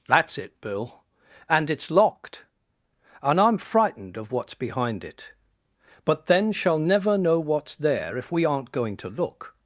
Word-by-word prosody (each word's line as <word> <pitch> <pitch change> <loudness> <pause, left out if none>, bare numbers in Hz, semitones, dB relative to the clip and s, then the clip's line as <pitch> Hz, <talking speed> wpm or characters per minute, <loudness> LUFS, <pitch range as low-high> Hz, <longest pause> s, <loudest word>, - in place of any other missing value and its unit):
"That's - - +4
it, - - -11
Bill. 105 +3 -8 0.4
And 155 -1 +3
it's 155 - -4
locked. - - +2 0.8
And 145 +6 +3
I'm 220 +2 +6
frightened 125 - 0
of 110 +1 -10
what's 125 -1 -4
behind 120 -5 -4
it." - - -15 0.7
"But 155 0 0
then 190 +5 +4
shall 180 -5 +1
never 200 +5 +3
know 165 -3 +3
what's 150 -2 -3
there 145 -4 -1
if 125 - -8
we 170 -1 +1
aren't 140 -5 -1
going 115 -7 -3
to - - -10
look." - - -7
155 Hz, 160 wpm, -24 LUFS, 125-180 Hz, 0.8 s, I'm